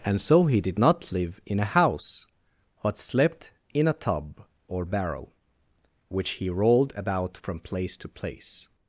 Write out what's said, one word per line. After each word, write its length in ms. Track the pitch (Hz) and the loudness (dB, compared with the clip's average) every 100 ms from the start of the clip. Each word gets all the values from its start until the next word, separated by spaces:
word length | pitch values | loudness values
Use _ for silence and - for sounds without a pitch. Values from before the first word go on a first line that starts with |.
And 160 | 104 98 | 0 -2
so 260 | - 160 | 4 6
he 160 | 170 113 | 6 2
did 180 | 92 92 | 0 2
not 340 | 123 175 - | 2 2 -2
live 300 | 95 87 90 | -4 -4 -6
in 140 | - 101 | -4 -2
a 60 | |
house, 640 | 104 175 160 76 - - - _ _ _ _ _ | 2 2 2 0 -8 -12 -14 _ _ _ _ _
but 140 | 107 - | -4 -4
slept 540 | - 123 160 - - _ _ | -2 2 2 0 -20 _ _
in 140 | 147 160 | 0 2
a 60 | |
tub 480 | 151 - 80 76 - - _ _ | 0 -2 -2 -4 -16 -20 _ _
or 180 | 92 87 | -6 -2
barrel, 480 | 101 90 69 - _ _ _ _ _ _ _ _ | -2 -2 -6 -10 _ _ _ _ _ _ _ _
which 240 | 95 90 | -4 -4
he 180 | - 92 | -4 -4
rolled 440 | 90 110 120 139 - | 2 4 4 4 -2
about 420 | 98 95 92 | -4 -2 -4
from 240 | - - 87 | -6 -8 -8
place 360 | - 95 92 - | -6 -4 -4 -6
to 100 | - | -14
place. 600 | - 92 - - - - _ | -8 -10 -8 -8 -8 -10 _